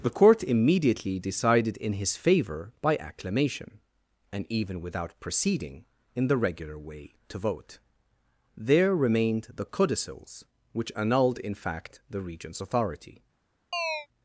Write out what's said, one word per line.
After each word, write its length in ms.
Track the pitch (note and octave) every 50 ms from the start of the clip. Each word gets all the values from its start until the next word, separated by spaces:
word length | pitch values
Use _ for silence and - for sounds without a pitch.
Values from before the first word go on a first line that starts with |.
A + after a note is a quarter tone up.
The 80 | - A#2+
court 340 | - - G3 G#3+ A3+ A3 -
immediately 760 | - B2 A2+ A2+ C3+ F3+ F#3+ D#3 B2 A2 - - G2+ F#2+ F#2
decided 580 | F2+ G2 F#2+ - - A#2 A#2 A#2+ A#2 A2+ G#2
in 160 | - - G#2+ G2+
his 240 | G2 G2+ - -
favor 560 | - - - - F3 A#2 - D2+ D#2 F2 A2 _ _
by 160 | - D3+ D#3
acclamation, 840 | - D#2 D2+ - - - F#2 F#2+ B2+ D3 C3+ - - - - - - _ _ _ _ _ _ _ _ _ _
and 140 | - G2+ G2
even 320 | _ A2+ A2 G#2+ F#2+ F#2 F2
without 400 | E2 F2 D#2+ F2+ E2+ E2+ - _
proceeding 640 | - F2 - - - G3 G3+ C#3+ D#2+ C#2 C2+ C#2 - _ _ _ _ _ _
in 120 | B2 B2+
the 100 | B2+ C#3+
regular 420 | B2 A2 F#2 E2 - E2 D2+ D2+ D2+
way 360 | D2+ D#2 D2+ D2+ C#2+ - _ _ _
to 100 | _ -
vote. 420 | G2 F#2 G#2+ F2+ C2 - - - - _ _ _ _ _ _ _ _ _ _ _ _ _ _ _
There 380 | - A2 A#2 C#3+ E3+ F#3 G3 G3
remained 540 | E3 C3+ A#2 A2+ A2+ A2+ A2+ A2 A2 - - -
the 100 | - G2+
codicils, 800 | _ - - G3 D#3+ A2+ - - - C2+ - - - - - - _ _ _ _ _
which 200 | _ A#2 A#2 - -
annulled 460 | G#2 G#2+ A2 B2 C3 C3 B2+ A#2+ G#2
in 160 | F#2 G#2 G2+
fact 440 | - - F#2 E2 D#2+ - - - - _ _
the 120 | - G2
Regent's 420 | F#2+ F2 E2 E2 - E2 - -
authority. 600 | G2 - - A#2+ A2+ F#2 D2+ - - - - _ _ _ _ _ _ _ _ _ _ _ - E4+ E4 D#4+ D#4 D4+ D4 C#4+ _ _